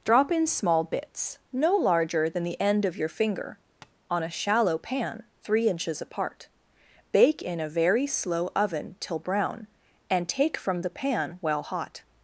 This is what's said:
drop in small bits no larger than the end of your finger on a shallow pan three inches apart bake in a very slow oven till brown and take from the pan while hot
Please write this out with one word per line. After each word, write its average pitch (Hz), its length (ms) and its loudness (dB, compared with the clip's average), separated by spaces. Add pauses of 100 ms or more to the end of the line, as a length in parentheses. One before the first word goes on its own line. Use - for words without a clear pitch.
drop 269 280 4
in 330 160 2
small 165 360 2
bits - 540 -4 (160)
no 302 220 2
larger 170 520 2
than 165 140 -2
the 170 180 -4
end 202 260 2
of 175 120 -2
your 160 120 -2
finger - 500 -4 (520)
on 170 140 0
a 165 60 -8
shallow 202 460 0
pan 202 460 -6 (180)
three 220 280 2
inches 165 320 -2
apart - 480 -8 (640)
bake 254 280 6
in 170 200 -4
a 156 80 -2
very 180 380 2
slow 175 460 -2
oven 175 460 -2
till 160 200 -4
brown 190 500 -4 (420)
and 175 160 0
take 302 300 0
from 180 240 -2
the 175 80 -4
pan 180 500 -4
while 151 240 -2
hot - 440 -8 (180)